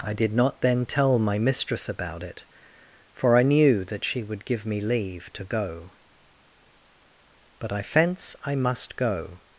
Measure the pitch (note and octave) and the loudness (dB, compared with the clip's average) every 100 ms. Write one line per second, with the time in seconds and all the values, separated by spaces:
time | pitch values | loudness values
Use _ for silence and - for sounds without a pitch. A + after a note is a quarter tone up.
0 | G#2+ G#2 A2 A2 C3 - B2+ B2 B2 - | -4 0 2 4 2 2 2 2 0 2
1 | C3+ B2 G#2+ G#2 A#2 C3 - A2+ - G2 | 4 4 2 2 2 0 0 -4 -4 -6
2 | F2 E2 F2 - - - - - - - | -8 -8 -10 -12 -20 -20 -20 -20 -20 -20
3 | _ - B2+ A#2+ C3 D3 D3 G#2+ F#2 G#2 | _ -2 4 6 6 6 6 4 -2 -6
4 | - B2+ G#2+ G#2 - A#2 G#2+ G#2 G#2+ A#2+ | -4 -6 -6 -8 -4 -4 -2 -4 -2 -2
5 | G2 F2+ - - F#2+ A2+ F#2+ E2 F2+ _ | -4 -8 -14 -14 -4 -4 -4 -8 -14 _
6 | _ _ _ _ _ _ _ _ _ _ | _ _ _ _ _ _ _ _ _ _
7 | _ _ _ _ _ _ A2+ G2+ G2+ D#3 | _ _ _ _ _ _ -6 -6 0 0
8 | E3+ F#3 - - - C#3 B2+ B2 - - | 0 -2 -8 -8 -4 0 0 -2 -6 -2
9 | B2 F#2 D#2+ F2 _ | -2 -2 -6 -14 _